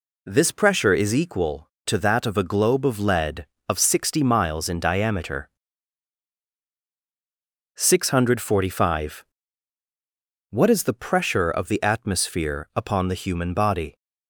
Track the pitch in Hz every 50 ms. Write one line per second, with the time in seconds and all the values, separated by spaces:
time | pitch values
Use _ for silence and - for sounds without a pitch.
0 | _ _ _ _ _ - 98 131 165 - - - 214 202 190 - - 107 90 73
1 | 104 101 110 139 170 175 - 95 85 78 73 71 - _ _ _ _ - 117 95
2 | 87 101 107 123 - 120 92 104 92 85 104 101 107 113 131 135 135 139 113 101
3 | 101 101 92 85 78 76 73 76 80 _ _ _ _ - 101 - - - - 170
4 | - - - 160 143 127 117 110 92 80 78 80 78 - 87 85 85 82 90 98
5 | 104 113 104 90 80 - 67 69 69 _ _ _ _ _ _ _ _ _ _ _
6 | _ _ _ _ _ _ _ _ _ _ _ _ _ _ _ _ _ _ _ _
7 | _ _ _ _ _ _ _ _ _ _ _ _ _ _ _ - - - 185 180
8 | - - - 131 123 117 123 117 - - 107 98 95 92 - - 104 87 82 76
9 | 76 76 - - - _ _ _ _ _ _ _ _ _ _ _ _ _ _ _
10 | _ _ _ _ _ _ _ _ _ _ - 110 175 220 240 180 - - 117 _
11 | - - - 185 180 - - 107 87 82 - - 90 - 107 - - 104 110 -
12 | _ 104 95 - - - - 90 80 73 73 73 78 _ _ 117 - - 107 95
13 | 90 92 92 - - 98 90 87 87 87 87 95 107 104 95 87 80 71 - _
14 | _ _ _ _ _